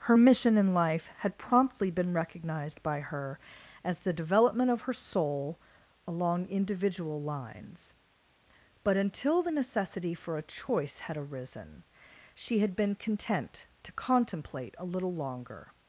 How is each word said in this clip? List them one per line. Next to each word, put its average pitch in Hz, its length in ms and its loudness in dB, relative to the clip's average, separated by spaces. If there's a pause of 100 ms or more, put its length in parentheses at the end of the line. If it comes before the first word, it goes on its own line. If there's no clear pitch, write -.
Her 233 120 8
mission 233 420 8
in 196 160 4
life 165 460 0
had - 200 -4
promptly 247 520 2
been 180 220 0
recognized 160 720 -4
by 147 160 -2
her 139 400 -8 (420)
as 180 180 -4
the 185 120 -2
development 214 580 4
of 233 120 0
her - 120 -4
soul 143 680 -2 (480)
along 175 420 -2
individual 185 760 -2
lines, 147 720 -10 (880)
but 196 140 4
until 269 440 2
the 330 100 -2
necessity 190 600 -2
for 170 240 -6
a 151 60 -4
choice - 640 -4
had 156 100 -6
arisen 131 680 -10 (500)
she - 240 0
had 202 160 2
been 202 220 0
content 208 680 -4 (160)
to - 100 -18
contemplate 165 840 0
a 180 60 -8
little 180 280 -2
longer. 123 580 -8 (180)